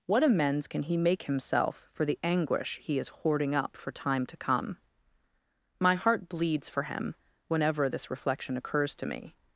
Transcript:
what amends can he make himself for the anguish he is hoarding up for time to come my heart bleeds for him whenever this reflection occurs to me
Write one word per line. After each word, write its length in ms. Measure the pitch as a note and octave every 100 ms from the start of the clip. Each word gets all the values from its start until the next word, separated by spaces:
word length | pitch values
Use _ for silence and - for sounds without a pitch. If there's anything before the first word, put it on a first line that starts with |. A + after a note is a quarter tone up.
| -
what 160 | A3
amends 440 | D4+ F#3+ C#3+ D3 -
can 160 | D3+
he 140 | D3 E3+
make 260 | E3+ F#3
himself 640 | - C#3 - B2+ - - -
for 140 | -
the 140 | D3 -
anguish 560 | E3+ F3+ D#3+ - - -
he 160 | - C#3
is 120 | C3
hoarding 440 | - D#3+ D3+ C#3
up 240 | C#3+ C3+ -
for 140 | -
time 340 | - C#3+ C3+
to 120 | B2+ -
come 400 | - B2+ - F3+ _ _ _ _ _ _ _ _ _ _
my 140 | F#3
heart 320 | F3+ A3+ A#3 E3+
bleeds 420 | E3 E3 D3+ -
for 140 | -
him 320 | D3 - - - _ _ _
whenever 420 | D#3+ D#3 D3+ C3+
this 200 | C#3 -
reflection 480 | C#3 - C3 - B2+
occurs 380 | - D3 C#3+
to 100 | -
me 300 | - A#1+ - _ _